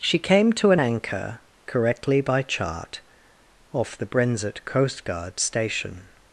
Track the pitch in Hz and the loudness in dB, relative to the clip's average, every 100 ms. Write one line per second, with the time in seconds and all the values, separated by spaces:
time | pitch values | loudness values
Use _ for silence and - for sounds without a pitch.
0 | - 170 - 196 226 226 208 180 123 113 | 0 -2 4 4 6 4 4 4 4 0
1 | - 98 101 113 _ _ - 127 117 123 | -4 -6 -6 -10 _ _ -4 0 2 0
2 | - 139 135 131 135 - 90 82 - - | 2 2 2 0 -2 -4 -4 -6 -12 -16
3 | - _ _ _ _ _ _ 139 110 - | -20 _ _ _ _ _ _ -4 -4 -4
4 | 110 131 123 113 104 - - 131 135 - | -2 0 2 0 -4 -8 -2 0 0 -2
5 | - 85 87 - - 117 110 - 98 90 | -8 -6 -8 -6 -4 -2 -2 -4 -6 -12
6 | 95 - _ | -18 -20 _